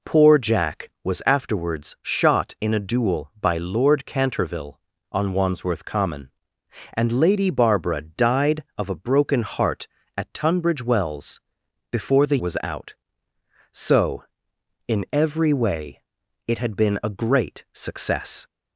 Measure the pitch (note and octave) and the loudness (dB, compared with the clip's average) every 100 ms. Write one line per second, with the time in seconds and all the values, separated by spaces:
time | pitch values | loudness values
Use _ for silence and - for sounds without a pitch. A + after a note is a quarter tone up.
0 | - D#3+ D3+ D3+ G#2 G#2+ D#2+ - - _ | 2 6 8 6 4 0 0 -6 -20 _
1 | F#2 F#2 - C#3 - G2+ E2+ D#2+ - - | -4 -2 0 0 0 -4 -2 -4 -8 -12
2 | - - D#3+ A2+ - - G#2+ G#2+ G2 B2 | -8 2 2 2 -2 -4 -2 -2 0 0
3 | A2 E2+ C#2+ - F2+ E2+ F2 G#2 C#3 D3 | 0 0 -4 -2 -2 0 -2 0 2 2
4 | - C#3 C3+ - E2+ E2+ D2 - _ _ | 0 -2 -2 -2 -4 -4 -8 -14 _ _
5 | _ G2 G2+ F#2+ F#2+ F#2 F#2 E2+ - G#2+ | _ -2 0 0 0 0 -2 -4 -4 -2
6 | F#2+ C#2+ C2+ _ _ _ _ - - - | -2 -4 -14 _ _ _ _ -20 -10 -2
7 | A#2 A#2+ E3 G3+ G3 B2 A2+ G2+ E2+ D#2 | 0 2 2 2 0 2 2 2 0 -4
8 | D#2 - A#2+ C3 D3 D3+ - - F#2+ F2+ | -6 0 0 2 0 -2 -6 -8 -6 -6
9 | A#2+ C#3 C#3+ C3 G#2+ - G2 C#2 - _ | 0 0 2 -2 -2 0 0 -2 -12 _
10 | _ - F#2 - D#3 F3+ E3 D3+ A#2+ A2+ | _ -10 -8 -2 0 0 -2 -2 0 0
11 | E2 D2 - - _ _ _ _ _ A2 | 0 -4 -4 -4 _ _ _ _ _ -6
12 | - C3+ C#3+ C#3+ F2+ F#2+ F2 D2+ - - | 2 2 4 0 0 -4 -4 -8 -10 -20
13 | _ _ _ _ _ _ _ - - B2+ | _ _ _ _ _ _ _ -8 2 4
14 | E2+ C2+ _ _ _ _ _ _ - G#2+ | 2 -4 _ _ _ _ _ _ -2 -2
15 | - C#3+ D#3 D3+ D#3+ C#3 A2 D#2+ D2+ - | 0 0 0 2 0 2 0 -2 -6 -14
16 | _ _ _ _ - A2+ A#2+ G#2 G#2+ G2+ | _ _ _ _ -4 -2 -2 0 0 2
17 | A2 G2 A2+ C3 - - _ - - - | -4 -4 0 2 0 -10 _ -10 -8 -4
18 | - D2+ - - - _ _ | -2 -2 -2 -6 -8 _ _